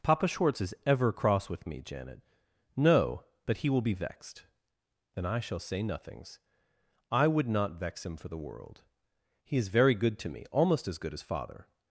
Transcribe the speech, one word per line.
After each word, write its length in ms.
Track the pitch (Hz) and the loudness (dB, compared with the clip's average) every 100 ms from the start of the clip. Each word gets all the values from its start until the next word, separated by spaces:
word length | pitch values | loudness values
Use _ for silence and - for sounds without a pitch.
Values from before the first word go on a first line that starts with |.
"Papa 240 | - 156 180 | 2 2 2
Schwartz 340 | - 170 - | 2 0 2
is 140 | 92 - | -4 -2
ever 260 | - 135 123 | 0 4 2
cross 380 | - 110 101 - | 2 2 2 0
with 180 | 85 - | -8 -8
me, 140 | 67 | -10
Janet." 400 | - 69 64 62 _ _ _ _ _ | -10 -10 -10 -14 _ _ _ _ _
"No, 500 | - 156 151 67 - _ _ | 2 6 6 4 -4 _ _
but 120 | - 110 | -4 -2
he 120 | 147 | 2
will 120 | 131 | 2
be 120 | 113 | 0
vexed." 520 | 92 78 - - - _ _ _ _ _ _ _ | -2 -4 -8 -18 -20 _ _ _ _ _ _ _
"Then 100 | - | -6
I 140 | 90 117 | -2 -2
shall 200 | - 87 | -4 -8
say 240 | - 95 | -4 -4
nothings. 560 | 107 82 - 60 - - _ _ _ _ _ _ _ | -2 -4 -8 -14 -16 -20 _ _ _ _ _ _ _
I 160 | 120 156 | 2 4
would 200 | 156 127 | 2 2
not 320 | 107 101 85 | 0 0 -4
vex 260 | 87 - | -8 -6
him 120 | 92 80 | -10 -10
for 120 | - | -8
the 80 | 80 | -8
world. 480 | 73 55 50 - _ _ _ _ _ _ | -8 -12 -16 -20 _ _ _ _ _ _
He 140 | _ 135 | _ -2
is 100 | 98 | 2
very 260 | 110 135 | 4 6
good 240 | 107 117 110 | 4 0 0
to 100 | 85 | -8
me, 160 | 60 - | -10 -2
almost 360 | 120 180 160 - | 2 4 2 -2
as 100 | 85 | -6
good 160 | 78 | -6
as 80 | 76 | -8
father." 460 | - 78 62 - - _ _ | -6 -6 -4 -12 -20 _ _